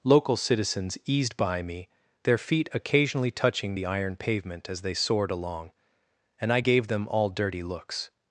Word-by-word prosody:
Local 140 +2 +6
citizens 100 -5 0
eased 135 -5 0
by 90 -1 0
me, 90 +1 -10 0.4
their 120 -1 +5
feet 160 +5 0
occasionally 140 -3 +2
touching 105 -6 0
the 95 -1 -4
iron 95 0 -2
pavement 100 -5 -4
as 90 -1 -6
they 95 -2 -4
soared 105 +2 +1
along, 85 -2 -6 0.7
and 110 +2 +1
I 125 - +5
gave 125 -2 +4
them 105 -2 -2
all 105 -1 +2
dirty 95 -2 -3
looks. 85 -1 -6
105 Hz, 165 wpm, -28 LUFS, 90-125 Hz, 0.7 s, Local